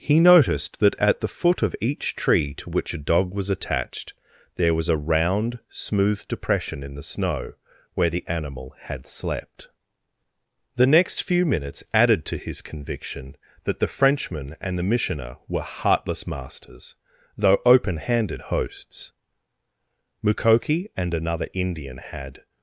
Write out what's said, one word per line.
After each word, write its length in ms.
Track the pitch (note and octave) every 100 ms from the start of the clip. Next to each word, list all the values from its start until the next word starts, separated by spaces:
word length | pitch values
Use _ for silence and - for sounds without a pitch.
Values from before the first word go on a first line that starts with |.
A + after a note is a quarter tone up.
He 160 | - D#3
noticed 600 | E3+ F3 A2 D2+ - -
that 200 | G2+ -
at 220 | G#2 -
the 60 | G#2+
foot 340 | - E3+ F3+
of 140 | F#2+ -
each 360 | A2+ D3 -
tree 400 | - - F#2+ C#2+
to 160 | C#2 -
which 200 | E2+ -
a 140 | D2+
dog 300 | D2 E2+ F#2
was 160 | G2+ F#2+
attached 640 | F#2+ - C2+ B1 - - _ _ _ _
there 180 | - E2+
was 160 | E2 E2
a 80 | D#2
round, 640 | D2+ D#2+ E2+ G2+ A2+ A#2+ _
smooth 580 | - - G2+ G2+ G#2 -
depression 540 | A#2 - G2+ - D2
in 140 | C#2+
the 80 | C#2
snow, 500 | - - F#2+ C#2 B1 - _ _ _
where 160 | - F2
the 180 | E2 -
animal 460 | E2+ D2+ C2 C2 -
had 260 | - C#2
slept. 640 | - - F2 C#2 - - - _ _ _ _ _ _ _ _ _ _
The 120 | A#2+ B2+
next 340 | D#3 F#3 -
few 240 | - F3
minutes 380 | F3 E2+ C#2+ - -
added 320 | G#2+ A#2+ F#2+
to 120 | - D2+
his 260 | - D2+
conviction 720 | - D2+ C#2+ C#2+ - - C2+ - _ _
that 140 | - F#2+
the 80 | G#2
Frenchman 680 | - C3+ C#3+ - D#2 C#2 D#2+
and 180 | F#2 F2+
the 120 | F2+
Missioner 480 | A#2+ - D2+ B1 B1+ -
were 300 | E2+ - -
heartless 480 | G#2 F#2+ - E2
masters, 680 | - D2 C2 - - B1 - - _ _ _ -
though 220 | G2+ G2
open 340 | A#2+ B2 - D#2+
handed 440 | - A#2+ G#2 C2+
hosts. 720 | - D#2+ B1 - - - - _ _ _ _ _ _ _ _ _ _ _
Mukoki 640 | - G#2+ A2+ A2 - D#3+ G3 -
and 160 | F2+
another 360 | E2 E2 E2 E2
Indian 460 | F#2 F#2 D#2+ C#2 B1+
had 440 | - D2 C2+ C2 _ _